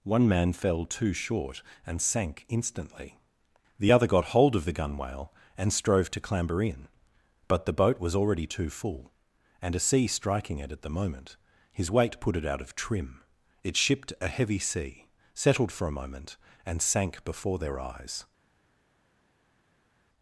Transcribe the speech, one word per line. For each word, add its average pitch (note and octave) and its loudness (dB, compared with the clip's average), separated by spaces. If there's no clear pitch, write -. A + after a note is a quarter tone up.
One A#2 4
man F2 6
fell E2+ 0
too G#2 0
short, D#2 -4
and E2+ -4
sank F#2 -2
instantly; D2+ -6
the G2+ 6
other A#2+ 8
got F2 4
hold B2+ 6
of D#2+ 0
the E2+ -2
gunwale, C#2+ -6
and G2 0
strove F#2+ 4
to G#2 -8
clamber F2 0
in; C#2+ -6
but F2 2
the E2 0
boat G2+ 4
was E2+ -2
already G2 2
too D#2+ -6
full, C2+ -10
and F2+ -2
a F2 0
sea C3 4
striking G2 -2
it C#2 -10
at D2+ -12
the D2+ -4
moment, D2+ -4
his F2 -2
weight A#2 2
put F2+ -2
it D#2 -4
out C#2+ -2
of - -14
trim; D#2+ -6
it F2+ -4
shipped - 0
a F#2 -2
heavy G#2+ 0
sea, - -6
settled C3 2
for - -4
a D2 -4
moment, C2+ -12
and F2 -4
sank - 0
before F#2 -4
their D2 -4
eyes. B1+ -12